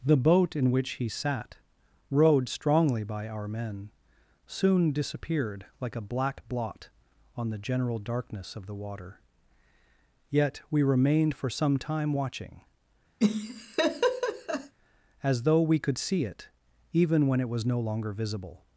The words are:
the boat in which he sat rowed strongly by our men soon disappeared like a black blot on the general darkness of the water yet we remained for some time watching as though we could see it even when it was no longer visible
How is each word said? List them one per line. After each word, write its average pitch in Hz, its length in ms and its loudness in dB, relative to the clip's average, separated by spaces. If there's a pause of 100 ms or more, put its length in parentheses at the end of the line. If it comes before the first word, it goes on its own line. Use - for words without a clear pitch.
the 143 140 6
boat 165 380 4
in 127 160 2
which 131 220 0
he 120 140 -4
sat - 500 -6 (520)
rowed 143 400 4
strongly 147 540 2
by 107 240 -6
our 107 200 -6
men 104 440 -6 (560)
soon 180 460 4
disappeared 131 760 -4 (120)
like 120 160 -6
a 117 60 -4
black 127 480 -4
blot 117 400 -6 (460)
on 117 160 -4
the 107 80 -6
general 123 400 -2
darkness 107 560 -8
of 98 100 -10
the 104 80 -10
water 101 460 -10 (1120)
yet 143 300 0 (100)
we 151 100 2
remained 139 540 4
for - 160 -6
some 143 260 0
time 151 360 -4
watching 131 500 -6 (2500)
as 127 200 0
though 160 200 4
we 160 160 2
could 135 180 -2
see 175 280 -2
it - 220 -10 (480)
even 160 320 4
when 131 140 2
it 123 80 -2
was 113 160 -2
no 120 140 0
longer 110 340 -4
visible 98 520 -6 (120)